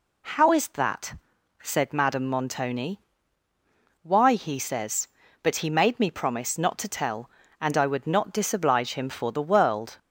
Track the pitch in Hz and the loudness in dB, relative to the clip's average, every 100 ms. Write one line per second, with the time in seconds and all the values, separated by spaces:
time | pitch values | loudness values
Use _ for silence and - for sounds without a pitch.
0 | _ _ - - 320 320 - - 123 - | _ _ -10 4 4 4 0 -2 -2 -2
1 | - - _ _ _ _ - 160 135 147 | -12 -16 _ _ _ _ -4 -2 0 2
2 | 139 131 131 131 131 - 123 123 139 196 | 0 0 -2 -2 -4 -4 -4 -4 -6 -8
3 | _ _ _ _ _ _ _ _ _ _ | _ _ _ _ _ _ _ _ _ _
4 | 160 196 254 233 160 135 - 123 107 - | 0 4 6 4 -2 -6 -4 -4 -4 -6
5 | - _ _ _ 160 - 160 156 202 240 | -6 _ _ _ -2 0 0 2 2 2
6 | 196 - 139 120 123 - 170 - 208 - | -2 0 -2 -2 -6 -2 -2 -2 -10 -4
7 | 135 110 123 _ _ _ 151 151 139 135 | -4 -6 -10 _ _ _ 0 2 2 0
8 | 156 185 202 214 196 208 160 123 123 - | 0 0 0 -4 -2 0 2 2 0 -6
9 | 131 - 117 131 151 202 147 107 113 - | -6 -4 -4 -4 2 4 4 0 -6 -16
10 | _ | _